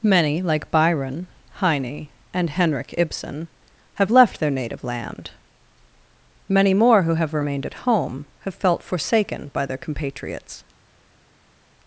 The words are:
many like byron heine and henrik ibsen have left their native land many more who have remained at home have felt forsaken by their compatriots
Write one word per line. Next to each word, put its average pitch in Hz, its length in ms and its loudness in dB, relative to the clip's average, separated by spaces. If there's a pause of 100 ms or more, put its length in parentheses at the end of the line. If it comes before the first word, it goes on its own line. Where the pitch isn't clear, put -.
many 175 380 2
like 156 300 -2
byron 156 560 0 (300)
heine 147 520 -2 (240)
and 175 160 0
henrik 147 480 0
ibsen 160 520 -4 (460)
have 196 160 0
left 240 300 6
their 151 100 2
native 135 320 -4
land 120 500 -8 (1160)
many 196 240 4
more 214 300 6
who 165 140 2
have 160 180 -2
remained 143 320 -2
at - 180 -12
home 151 400 0 (200)
have 190 100 -6
felt - 280 0
forsaken 180 680 -2
by 139 140 -2
their 135 100 -6
compatriots - 880 -8 (1200)